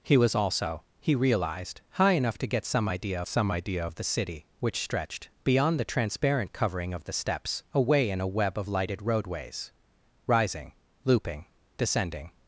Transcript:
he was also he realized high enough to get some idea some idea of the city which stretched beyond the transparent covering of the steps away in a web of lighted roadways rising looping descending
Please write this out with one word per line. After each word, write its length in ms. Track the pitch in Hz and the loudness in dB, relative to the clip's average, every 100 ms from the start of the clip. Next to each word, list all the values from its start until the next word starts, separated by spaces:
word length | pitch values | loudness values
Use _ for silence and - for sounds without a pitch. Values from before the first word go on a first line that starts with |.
he 140 | - 135 | 6 6
was 180 | 120 | 6
also 480 | 113 101 - 82 82 _ _ | 4 0 0 -4 -4 _ _
he 160 | - | 0
realized 680 | 131 131 107 82 82 92 - _ | 2 4 2 0 -4 -10 -14 _
high 220 | - 190 | 2 4
enough 240 | 175 123 - | 4 0 -2
to 140 | 107 | -2
get 120 | 120 | -2
some 240 | - 123 104 | 0 0 0
idea 320 | 92 101 90 87 | -2 -2 -4 -2
some 260 | 120 104 | 0 2
idea 340 | 87 92 90 | 0 -2 -2
of 100 | 85 | -4
the 80 | - | -4
city 440 | - - 92 78 _ _ | -4 -2 -4 -8 _ _
which 220 | 120 - | -2 -2
stretched 480 | - 104 78 - - _ | -4 -4 -4 -10 -14 _
beyond 360 | - 131 147 165 | 2 4 2 0
the 60 | |
transparent 680 | 117 - 107 - 139 139 98 | -2 0 -2 0 0 0 -2
covering 400 | - 104 90 87 | -2 -2 -2 -4
of 100 | 87 | -6
the 100 | - | -6
steps 500 | - - 82 - - _ | -6 -4 -4 -6 -10 _
away 360 | 143 123 147 117 | 0 2 2 2
in 120 | 95 | 0
a 60 | 95 | -2
web 300 | 98 101 104 | 0 0 -2
of 120 | 98 | -4
lighted 340 | 95 95 95 | -2 -2 -4
roadways 720 | 101 113 90 82 60 - - _ _ _ _ _ | -2 -2 -2 -8 -8 -12 -14 _ _ _ _ _
rising 480 | - 117 107 - 69 _ _ _ | 2 2 2 -4 -14 _ _ _
looping 440 | 127 123 - 73 - _ _ - | 4 4 2 -8 -12 _ _ -4
descending 560 | 117 120 90 78 78 _ | -2 0 -2 -6 -12 _